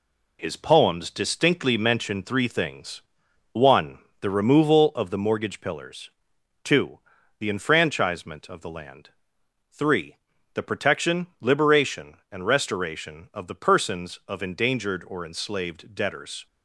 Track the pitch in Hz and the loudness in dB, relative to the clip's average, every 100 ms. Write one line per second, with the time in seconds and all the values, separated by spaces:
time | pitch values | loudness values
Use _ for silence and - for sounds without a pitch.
0 | _ _ _ _ 82 - - 156 107 85 | _ _ _ _ -10 -8 4 6 6 0
1 | 82 - 98 - 165 175 135 113 113 113 | -8 -6 -6 0 0 2 0 0 2 0
2 | - 98 - 131 123 - 82 67 - - | -2 -6 -4 -2 -2 -2 -4 -8 -16 -18
3 | _ _ _ _ _ 110 135 113 76 67 | _ _ _ _ _ 4 6 6 2 -14
4 | _ _ 104 101 107 147 151 156 151 - | _ _ -2 0 6 6 6 4 4 0
5 | 92 101 104 110 107 - 98 78 65 - | -4 -2 0 0 -4 -8 -10 -10 -14 -18
6 | - _ _ _ _ _ - 139 78 - | -20 _ _ _ _ _ 2 2 2 -8
7 | _ _ _ _ 104 101 - 160 165 - | _ _ _ _ -6 -6 2 2 2 0
8 | 95 85 82 76 - 85 87 80 71 67 | -2 -2 -10 -16 -16 -14 -12 -12 -14 -20
9 | - _ _ _ _ _ _ - 147 120 | -20 _ _ _ _ _ _ -4 0 0
10 | 73 _ _ _ _ - - 107 139 147 | -2 _ _ _ _ -10 -6 0 2 2
11 | 170 175 175 _ 113 143 151 147 135 - | 0 -2 -4 _ 0 2 4 4 2 -6
12 | 73 - _ 95 92 139 - 98 87 78 | -14 -20 _ -6 0 0 0 -4 -6 -8
13 | - 78 - 107 87 101 - 196 - 90 | -14 -18 -16 -16 -12 -4 2 2 2 -6
14 | 87 - - 95 95 87 117 127 101 92 | -8 -12 -10 -8 -8 -2 -2 0 -4 -6
15 | - 95 82 82 - 101 87 80 - 104 | -8 -12 -10 -10 -8 -6 -6 -10 -16 -6
16 | 101 76 73 - - _ | -6 -6 -14 -16 -16 _